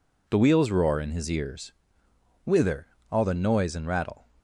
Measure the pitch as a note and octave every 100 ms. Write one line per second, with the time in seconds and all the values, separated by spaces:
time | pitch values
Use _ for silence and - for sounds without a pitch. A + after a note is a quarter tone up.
0 | _ _ _ G#2 B2+ D#3+ C3 F#2 E2 D2+
1 | D2+ E2 D#2 D#2+ C#2 B1+ - _ _ _
2 | _ _ _ _ - F#3 G2 C#2+ - _
3 | _ A2 G2 F2 G2 A2+ F2+ E2+ D#2+ F2+
4 | E2 - _ _